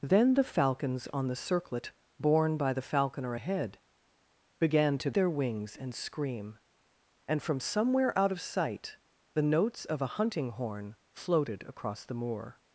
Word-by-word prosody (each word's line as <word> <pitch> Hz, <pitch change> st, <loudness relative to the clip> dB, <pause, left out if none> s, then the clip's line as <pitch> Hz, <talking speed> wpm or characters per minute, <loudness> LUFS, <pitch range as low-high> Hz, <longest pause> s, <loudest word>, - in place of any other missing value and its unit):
Then 210 Hz, -, +7 dB
the 270 Hz, +1 st, +6 dB
falcons 130 Hz, -, 0 dB
on 135 Hz, -2 st, -1 dB
the 125 Hz, -, -1 dB
circlet 175 Hz, -5 st, -2 dB, 0.3 s
borne 155 Hz, +1 st, +4 dB
by 135 Hz, -3 st, +1 dB
the 130 Hz, -, -2 dB
falconer 135 Hz, -2 st, 0 dB
ahead 140 Hz, -, -3 dB, 0.8 s
began 150 Hz, -3 st, +5 dB
to -, -, -1 dB
their 190 Hz, -3 st, +4 dB
wings 115 Hz, -9 st, -2 dB
and 130 Hz, -2 st, -8 dB
scream, 115 Hz, -7 st, -5 dB, 0.7 s
and 155 Hz, 0 st, +1 dB
from 150 Hz, -5 st, -1 dB
somewhere 255 Hz, -, +2 dB
out 195 Hz, 0 st, +5 dB
of 190 Hz, -2 st, -3 dB
sight 435 Hz, -1 st, -3 dB, 0.4 s
the 155 Hz, -, +3 dB
notes 160 Hz, +11 st, +2 dB
of 155 Hz, -3 st, -3 dB
a 135 Hz, -, -3 dB
hunting 200 Hz, -, 0 dB
horn 110 Hz, -3 st, -7 dB, 0.2 s
floated 150 Hz, -, 0 dB
across 105 Hz, 0 st, -8 dB
the 130 Hz, -, -8 dB
moor. 120 Hz, -2 st, -6 dB
140 Hz, 155 wpm, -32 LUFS, 125-175 Hz, 0.8 s, Then